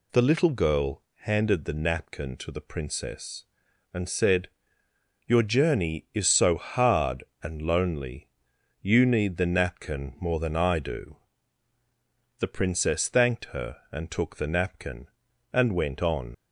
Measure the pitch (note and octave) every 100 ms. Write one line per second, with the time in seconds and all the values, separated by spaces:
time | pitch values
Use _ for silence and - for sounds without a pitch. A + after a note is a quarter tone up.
0 | _ B2 B2 E3 E3+ C3 D#2+ D2 C#2 C2+
1 | _ _ - G#2+ G#2+ F2+ D2 D#2 D#2+ E2
2 | - - C#2 C2 - D2 _ F2 D2 -
3 | A#1 - - - _ _ _ _ _ F#2
4 | F2 - G#2+ F#2 F#2 _ _ _ _ _
5 | _ _ - A#2+ G#2+ A#2+ D#3+ B2+ E2 D#2+
6 | _ G#2 F2+ - F#2+ E2 - - B2 F2+
7 | C#2 C2 - _ D#2+ D#2 D#2 E2+ F#2 D2+
8 | C2+ B1+ _ _ _ _ _ _ F#2+ A#2
9 | B2+ A#2 G2+ F2 F2 F2+ F2+ _ - C#2+
10 | C#2 - F2 D#2+ D#2+ D#2+ F2+ E2+ C2 A1+
11 | - - _ _ _ _ _ _ _ _
12 | _ _ _ _ G#2 - F#2+ F2 F2 D2+
13 | - B2 B2 A#2+ - C2+ A#1 - _ D2+
14 | E2 - E2+ - D2+ F2 F2+ _ - A#1+
15 | C2+ _ _ _ _ B2+ B2 F2 D2+ C#2
16 | E2+ D2+ A#1 A#1+ _